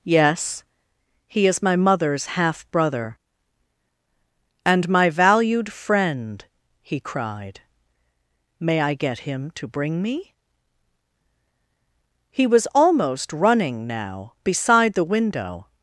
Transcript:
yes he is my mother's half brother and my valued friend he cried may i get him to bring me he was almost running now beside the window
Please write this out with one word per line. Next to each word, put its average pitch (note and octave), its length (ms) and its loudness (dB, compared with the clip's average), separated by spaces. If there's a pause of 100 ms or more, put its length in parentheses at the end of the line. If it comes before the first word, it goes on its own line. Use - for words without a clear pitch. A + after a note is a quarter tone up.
yes D#3+ 600 2 (640)
he G3 200 2
is F#3 160 0
my F#3 120 2
mother's F3 520 0 (100)
half E3 340 -2
brother C3 460 -2 (1500)
and F3+ 220 2
my F3+ 220 2
valued G#3+ 640 2
friend C#3+ 760 -4 (360)
he - 180 -8
cried G#2 640 -10 (960)
may D#3+ 220 0
i D3 140 0
get C3 260 -6
him C#3 320 -8
to - 140 -12
bring D3+ 360 -4
me C4+ 320 -8 (2000)
he C4 160 0
was A3+ 280 4
almost C4+ 580 2
running D#3 540 0
now G#2 460 -10 (100)
beside A3+ 520 2
the F3 100 0
window D3+ 640 -4 (140)